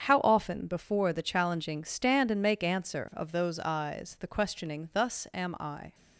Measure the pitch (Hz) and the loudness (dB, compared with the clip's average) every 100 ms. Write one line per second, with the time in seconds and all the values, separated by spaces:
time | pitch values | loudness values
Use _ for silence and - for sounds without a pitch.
0 | - 277 - 220 - - 175 175 - 208 | 6 6 8 4 4 -6 -4 -6 0 2
1 | 185 165 - 185 175 170 - 151 160 - | 2 0 0 0 2 0 -4 -6 -6 0
2 | 254 269 247 208 202 208 170 185 175 151 | 4 4 4 4 2 2 0 0 -2 -6
3 | - - 160 170 175 160 - 156 147 - | -6 -6 -4 0 0 -2 -2 -2 -2 -6
4 | - - 175 - 202 - 165 151 165 202 | -10 -12 -6 -2 -2 -2 -6 -6 -4 0
5 | 240 - - 180 180 - 151 143 - _ | 0 -2 -8 -6 -4 -4 -8 -8 -12 _
6 | _ | _